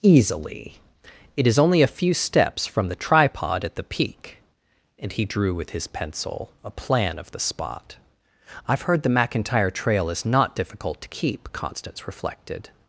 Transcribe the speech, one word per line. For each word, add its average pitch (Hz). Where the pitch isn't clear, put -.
"Easily. 98
It 131
is 117
only 165
a 127
few 175
steps -
from 98
the -
tripod 107
at -
the -
peak," -
and 98
he 110
drew 101
with 82
his -
pencil -
a 107
plan 101
of -
the -
spot. -
"I've 127
heard 170
the -
McIntyre 120
trail 98
is 82
not 123
difficult -
to -
keep," -
Constance -
reflected. -